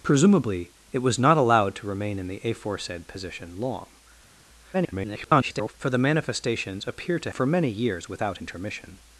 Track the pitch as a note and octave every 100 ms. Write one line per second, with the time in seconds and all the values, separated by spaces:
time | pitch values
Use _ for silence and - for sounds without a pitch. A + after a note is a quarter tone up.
0 | - C#3+ F#3+ F#3+ A#2 F2+ F2 _ - C3+
1 | B2+ A#2 C3 D#3 A#2+ A#2 G2 - G2+ G2
2 | G#2 G2 F#2 G2 A#2 A2 G#2+ F#2+ - F2
3 | E2+ G2 F2+ - E2+ F2+ B2+ F#2 E2+ -
4 | _ - - - - - - F#3 F3 F#2
5 | G2+ G#2 - D3 - - G#2+ - C3+ B2+
6 | C3+ D#3+ C#3 A2+ B2 A2+ - F#2+ B2 -
7 | - E3+ A2 - C3 F3 D3 G2+ A#2+ F2+
8 | - F#2 G#2 F2+ - E2+ G#2 - - F2+
9 | -